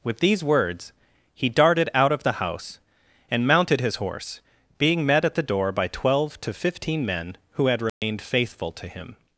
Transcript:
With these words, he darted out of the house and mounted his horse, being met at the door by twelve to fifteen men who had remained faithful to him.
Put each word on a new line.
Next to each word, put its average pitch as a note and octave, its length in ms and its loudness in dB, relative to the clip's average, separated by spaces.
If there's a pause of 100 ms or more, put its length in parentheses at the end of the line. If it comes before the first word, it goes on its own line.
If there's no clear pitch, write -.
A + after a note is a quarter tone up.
With A2+ 160 -4
these F#3 240 2
words, A2 500 0 (400)
he C3 160 -2
darted E3 440 4
out C3+ 180 4
of D3 120 -2
the B2 100 0
house - 460 -6 (500)
and A#2+ 180 0
mounted D#3 340 4
his A#2+ 140 -2
horse, - 460 -10 (360)
being D#3+ 280 2
met D3 200 4
at D#3+ 100 -2
the D#3+ 80 0
door G2 320 0
by F#2 160 0
twelve C#3 520 0
to - 120 -6
fifteen D#3+ 520 -4
men F2+ 320 -6 (160)
who C#3 140 2
had A#2+ 140 2
remained A2 400 -4
faithful A2+ 520 -2
to - 140 -12
him. F#2 300 -14 (220)